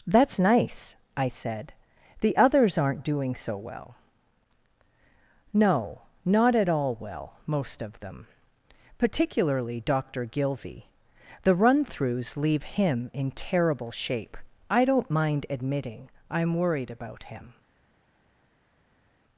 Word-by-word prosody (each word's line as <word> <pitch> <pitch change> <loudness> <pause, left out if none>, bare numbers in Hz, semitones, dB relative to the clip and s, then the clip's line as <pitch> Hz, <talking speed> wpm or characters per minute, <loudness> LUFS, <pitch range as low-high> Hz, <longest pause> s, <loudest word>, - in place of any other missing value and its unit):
"That's 230 +5 +5
nice," 220 +6 +3 0.2
I 135 -1 0
said. 115 -3 -7 0.5
"The 215 -1 +2
others 255 - +6
aren't 140 0 0
doing 135 -3 -2
so 115 -3 -6
well?" 100 - -13 1.6
"No. 190 - +2 0.2
Not 225 +6 +5
at 210 -5 +3
all 145 -6 0
well, 105 -3 -12
most 145 -5 -4
of 110 +1 -12
them. 95 -2 -14 0.7
Particularly 140 - 0
Doctor 135 0 -2
Gilvey. 140 +2 -5 0.5
The 190 - +6
run 245 +10 +5
throughs 125 - -3
leave 150 0 0
him 135 - -1
in 135 +1 -3
terrible 155 -6 -1
shape. - - -4 0.3
I 245 +2 +5
don't 260 -6 +2
mind 155 -2 0
admitting 130 -2 -5 0.2
I'm 170 0 0
worried 165 -8 -1
about 115 -1 -13
him." - - -17
145 Hz, 115 wpm, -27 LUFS, 125-190 Hz, 1.6 s, others